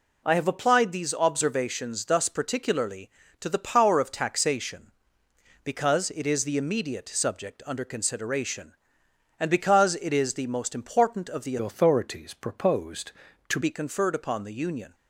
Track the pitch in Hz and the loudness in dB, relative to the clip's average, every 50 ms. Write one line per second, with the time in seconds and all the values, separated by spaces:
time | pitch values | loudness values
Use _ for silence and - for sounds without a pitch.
0 | _ _ _ _ _ 156 160 175 160 180 180 - - 240 247 247 233 196 170 185 | _ _ _ _ _ 2 2 4 4 0 -2 2 4 4 6 6 4 2 -2 -6
1 | 175 147 160 - 165 160 151 147 151 147 127 135 127 117 - - 131 120 113 104 | -4 -4 0 2 2 2 2 2 0 2 2 0 -2 -2 -4 -6 -6 -6 -8 -8
2 | - - 165 165 160 - _ - 143 - - 254 - - 185 143 120 101 98 95 | 0 2 2 2 2 0 _ -4 -4 -2 -4 -2 0 0 0 0 -2 -4 -6 -12
3 | 98 _ _ _ - _ _ _ - 170 165 202 - - - 240 226 214 185 147 | -14 _ _ _ -20 _ _ _ -6 -4 -4 -4 -4 2 4 6 6 6 6 4
4 | 127 - - - 135 113 - - - 156 143 117 - - - - - - _ _ | 2 0 -2 -4 -4 -4 -2 0 0 0 0 0 -4 -10 -10 -12 -18 -20 _ _
5 | _ _ _ _ _ _ _ _ _ _ _ _ _ 143 131 - 156 143 143 175 | _ _ _ _ _ _ _ _ _ _ _ _ _ -10 -6 0 2 2 2 2
6 | 185 - - 160 139 143 147 139 127 147 143 139 139 151 202 226 185 151 123 98 | 0 -4 -6 -4 -2 0 0 0 0 -2 -2 -2 -2 0 -2 -4 -4 -4 -8 -8
7 | - - - - - 127 98 - 98 98 _ - - - 135 123 127 _ 131 113 | -10 -8 -4 -2 -2 -2 -2 -4 -12 -12 _ -12 -10 -8 -6 -6 -6 _ -6 -4
8 | 101 - - 104 110 113 135 143 123 - - - 87 78 _ _ _ _ _ _ | -4 -4 -4 -4 -4 -4 -2 -2 -2 -4 -8 -8 -12 -18 _ _ _ _ _ _
9 | _ _ _ _ _ _ _ _ 160 160 165 175 - 190 196 196 196 190 170 165 | _ _ _ _ _ _ _ _ 0 0 0 2 4 6 6 6 6 4 2 -4
10 | - 165 147 143 135 127 120 - 131 123 123 123 117 - - 120 117 - - 240 | -2 0 2 2 2 0 -2 -4 -4 -2 -4 -4 -4 -4 -8 -8 -10 0 4 4
11 | 233 226 226 196 180 - 120 117 - 135 127 120 113 101 - - 175 165 151 120 | 4 4 2 -8 -8 -6 -8 -8 -6 -4 -4 -2 -4 -4 2 4 6 6 6 4
12 | 101 - - 85 80 - - _ - - - - - 190 160 104 82 80 82 - | 0 -2 -10 -14 -14 -16 -18 _ -10 -10 -8 0 2 2 2 2 -2 -8 -12 -12
13 | - - _ - - - _ _ _ _ - 143 156 156 - - 151 139 - - | -12 -14 _ -20 -20 -20 _ _ _ _ -2 0 0 -2 -2 -4 -8 -6 -2 0
14 | 196 185 165 156 - 147 117 107 101 104 107 117 156 180 165 123 92 78 _ _ | 0 0 0 -2 -2 -2 -4 -2 -4 -8 -8 -6 -6 -4 -4 -6 -10 -12 _ _
15 | _ | _